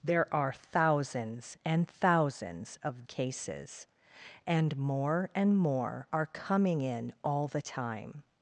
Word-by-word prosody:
There 170 +1 +2
are 140 -3 +2
thousands 125 -8 0
and 165 0 +2
thousands 155 - +1
of 125 -5 -6
cases, 120 - -6 0.6
and 160 -3 +2
more 140 +6 0
and 200 +1 +5
more 135 -7 0
are 155 0 +1
coming 185 -1 +1
in 120 -2 -4
all 145 0 0
the 145 +1 -3
time. 130 0 -7
145 Hz, 120 wpm, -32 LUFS, 130-160 Hz, 0.6 s, and